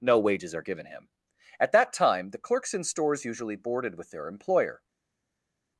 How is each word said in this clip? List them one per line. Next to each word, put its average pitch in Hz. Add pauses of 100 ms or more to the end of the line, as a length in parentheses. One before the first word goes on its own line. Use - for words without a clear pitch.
No 120
wages 92
are 80
given 80
him. - (500)
At 135
that 233
time 98
the -
clerks -
in 185
stores 147
usually 113
boarded 120
with -
their 76
employer. 101 (1000)